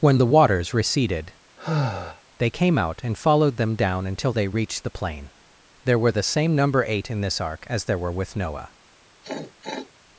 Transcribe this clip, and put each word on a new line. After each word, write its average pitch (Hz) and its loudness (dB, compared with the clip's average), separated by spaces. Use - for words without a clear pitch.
When 139 6
the 127 6
waters 117 4
receded, 90 -2
they 117 0
came 180 2
out 85 0
and 117 -4
followed 151 4
them 113 0
down 95 0
until 113 -2
they 104 0
reached 107 -4
the 110 -6
plain. 73 -8
There 123 4
were 113 4
the 101 0
same 160 0
number 139 2
eight 110 -4
in 104 -4
this 98 -4
ark 78 -8
as 117 -4
there 104 -2
were 87 -4
with 90 -6
Noah. 78 -6